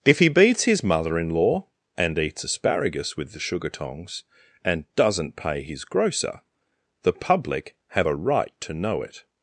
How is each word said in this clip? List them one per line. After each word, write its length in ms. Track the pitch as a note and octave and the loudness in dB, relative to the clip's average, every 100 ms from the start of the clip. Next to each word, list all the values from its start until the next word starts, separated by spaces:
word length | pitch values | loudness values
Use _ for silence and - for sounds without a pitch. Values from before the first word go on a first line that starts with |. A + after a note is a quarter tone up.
If 140 | C#3 D3 | 4 6
he 120 | E3 | 4
beats 340 | D3 G#3+ A#3+ | 6 4 4
his 200 | - G#3 | 0 2
mother 360 | G#2 D#2+ E2 E2 | 2 0 0 -2
in 100 | E2 | 0
law, 380 | E2 F#2 F#3 - _ _ | 2 2 0 -6 _ _
and 220 | - E2+ D#2+ | -4 -2 0
eats 260 | D#2 - | -2 -4
asparagus 720 | - - - F2 A2+ C#2+ D2 | -8 -2 0 0 -2 -4 -8
with 180 | - C#2+ | -8 -10
the 60 | D#2+ | -8
sugar 300 | - F2+ D#2 | -6 -4 -6
tongs, 540 | - C#2 C#2+ F#2 - _ _ _ _ | -8 -10 -10 -12 -14 _ _ _ _
and 200 | - E2+ - | -2 -2 -2
doesn't 400 | - A2 F#2 D2+ | 2 4 2 -4
pay 260 | - E2 C#2+ | -6 -4 -4
his 240 | C#2+ D2 | -6 -12
grocer, 560 | - - G#3 - - - _ _ _ _ _ _ | -4 0 0 -2 -6 -8 _ _ _ _ _ _
the 100 | F2+ | -2
public 640 | - - - D2+ C2+ - _ _ | -2 0 2 2 -6 -6 _ _
have 180 | - | 0
a 100 | E2 | 2
right 380 | D2 G#2 C3+ - _ | 2 2 0 0 _
to 120 | - | -10
know 300 | D#2+ G#2 E2 | -4 -2 -2
it. 220 | A#1+ - _ _ | -6 -12 _ _